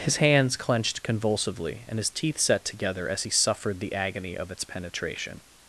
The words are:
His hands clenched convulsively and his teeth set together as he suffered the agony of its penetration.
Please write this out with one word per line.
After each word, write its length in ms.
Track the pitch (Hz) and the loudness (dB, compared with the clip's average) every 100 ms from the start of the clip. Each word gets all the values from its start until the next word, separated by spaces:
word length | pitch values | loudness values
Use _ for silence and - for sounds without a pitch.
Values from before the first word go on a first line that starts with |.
His 140 | - - | 0 4
hands 380 | 151 143 131 | 6 6 6
clenched 480 | - - 120 110 - | 2 2 2 2 -2
convulsively 800 | - 113 110 107 - 90 82 82 120 | -2 0 2 2 0 -2 -6 -6 -6
and 120 | 110 | -4
his 100 | 101 | -2
teeth 300 | - 156 - | -2 -2 0
set 260 | - 104 | 4 4
together 420 | - 104 101 95 87 | 2 -2 -2 -2 -2
as 160 | 95 | -2
he 80 | 107 | 0
suffered 520 | - - 104 110 92 | 2 2 2 -2 -4
the 120 | 101 | -4
agony 400 | 98 95 95 92 | -2 -2 -4 -6
of 160 | 90 92 | -6 -8
its 140 | 90 | -8
penetration. 800 | - - 87 - 82 - - - - - | -8 -8 -8 -6 -6 -6 -8 -10 -18 -20